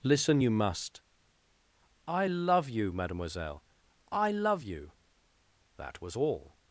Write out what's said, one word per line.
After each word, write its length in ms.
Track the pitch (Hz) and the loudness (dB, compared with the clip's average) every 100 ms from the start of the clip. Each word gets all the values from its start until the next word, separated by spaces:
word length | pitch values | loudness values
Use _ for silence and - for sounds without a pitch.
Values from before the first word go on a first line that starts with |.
Listen 380 | 127 143 - 147 | 4 2 4 4
you 100 | 127 | 4
must. 520 | 110 104 95 - - _ _ _ _ _ _ _ _ _ _ - | 4 0 -2 -10 -14 _ _ _ _ _ _ _ _ _ _ -4
I 200 | 175 196 | 0 0
love 420 | 175 175 180 143 | 0 4 4 4
you, 240 | 113 101 | -2 0
Mademoiselle, 720 | 90 90 87 85 87 78 73 _ _ _ _ _ | 0 -4 -4 -6 -6 -8 -10 _ _ _ _ _
I 180 | 208 214 | 0 0
love 340 | 208 208 202 | 2 0 0
you! 280 | 107 80 73 _ _ _ _ _ _ _ _ - | -4 -10 -10 _ _ _ _ _ _ _ _ -14
That 240 | 69 - | -14 -10
was 120 | 90 | -10
all." 420 | 113 147 90 - _ _ | -2 -2 -2 -10 _ _